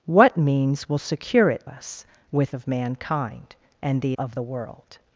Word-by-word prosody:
What 220 +10 +8
means 140 -2 +1
will 145 - +1
secure 205 - +3
it - - -7
us - - -13 0.3
with 145 -1 0
of 130 -1 -9
mankind 125 - -4 0.3
and 135 -2 0
the 130 -1 -2
of 135 -3 -6
the 125 - -4
world? 120 -2 -11
135 Hz, 165 wpm, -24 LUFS, 130-145 Hz, 0.3 s, What